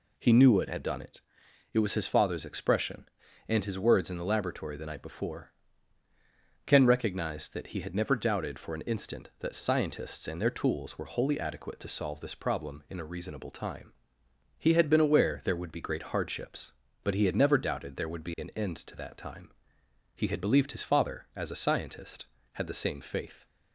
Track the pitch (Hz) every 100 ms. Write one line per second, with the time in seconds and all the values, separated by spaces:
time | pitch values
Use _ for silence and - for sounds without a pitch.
0 | _ _ - 117 135 98 80 82 80 65
1 | - - _ _ - _ _ 110 107 110
2 | - 120 101 85 78 - - 113 - -
3 | - _ _ - - 110 101 95 107 107
4 | 85 87 87 107 90 - 76 73 78 73
5 | 80 - 92 80 - _ _ _ _ _
6 | _ _ _ _ _ _ - 139 123 123
7 | 107 90 82 76 - 82 - - 85 90
8 | 107 127 113 101 78 71 - 80 - 113
9 | - - - _ - - - 131 87 -
10 | - - - 80 113 - 135 73 71 -
11 | 78 - 139 147 78 - - - - -
12 | 80 76 82 - 123 101 73 71 - 92
13 | 80 87 85 80 67 - 104 71 - _
14 | _ _ _ _ _ _ 165 165 151 156
15 | 151 147 85 73 - 87 85 85 - 80
16 | - 104 90 - - - - _ _ _
17 | 101 98 98 92 139 143 85 69 73 67
18 | 80 82 82 82 - - 101 82 - -
19 | 67 - 85 92 92 _ _ _ _ _
20 | _ - 98 90 101 135 135 - - 147
21 | - 65 - 101 85 - - 147 76 -
22 | - - - _ _ - 82 - 98 71
23 | - 92 80 - _ _ _